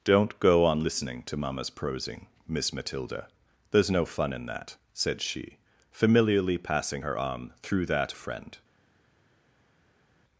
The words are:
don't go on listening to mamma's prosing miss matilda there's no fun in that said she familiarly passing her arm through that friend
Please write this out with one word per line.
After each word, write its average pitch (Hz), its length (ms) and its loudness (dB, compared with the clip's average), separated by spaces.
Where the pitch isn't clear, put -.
don't 104 360 4
go 87 260 6
on 78 180 2
listening 64 400 -6
to - 140 -8
mamma's 67 320 -6
prosing 65 580 -8
miss 78 260 -4
matilda 65 540 -8
there's 98 200 6
no 90 120 4
fun 73 300 -2
in 62 140 -10
that - 280 -12
said - 280 -4
she - 360 -8
familiarly 107 680 4
passing 73 460 -4
her 65 180 -4
arm 62 340 -6
through 90 240 0
that 71 280 -2
friend - 460 -12